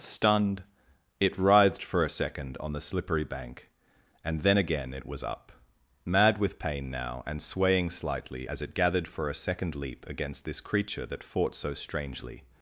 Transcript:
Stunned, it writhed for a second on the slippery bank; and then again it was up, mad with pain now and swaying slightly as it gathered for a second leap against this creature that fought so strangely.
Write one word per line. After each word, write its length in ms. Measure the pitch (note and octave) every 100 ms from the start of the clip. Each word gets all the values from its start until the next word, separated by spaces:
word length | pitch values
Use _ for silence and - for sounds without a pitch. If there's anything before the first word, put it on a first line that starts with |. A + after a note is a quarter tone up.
Stunned, 600 | - - G#2+ G#2+ G2+ F#2+ - _ _ _ _ _
it 180 | G2 F#2+
writhed 460 | F#2+ G#2 G2+ F2+
for 200 | - F2+
a 60 | D#2
second 480 | - D2 - C2+ C2
on 120 | D2+
the 80 | D2
slippery 460 | - F#2 - D#2+ D2+
bank; 440 | C2 A#1+ B1 - _ _ _ _ _
and 180 | E2 D#2+
then 140 | F#2+ G2+
again 380 | E2 D2 C2
it 120 | C2 B1+
was 160 | C#2
up, 300 | A1 A1 - - _ _ _ _ -
mad 320 | F#2 G#2+ G#2
with 200 | G2 -
pain 320 | E2 C#2+ C2+
now 320 | B1+ B1 B1 B1+
and 160 | D2+
swaying 480 | - F#2 F#2+ F#2 F2
slightly 580 | - D2+ C2+ - C2 B1+
as 160 | D2
it 140 | D2 -
gathered 320 | F2+ F2+ E2
for 200 | - D2+
a 60 |
second 400 | C#2+ - F2 F2
leap 320 | C#2+ C2+ A#1+ -
against 380 | D2 C#2+ D2 D2+
this 140 | D#2
creature 460 | - G#2 G2+ - A#1+
that 180 | C#2+
fought 320 | - F#2+ E2+ -
so 180 | D2+
strangely. 720 | C#2+ - D#2 C#2 C2 A#1+ A1+ - _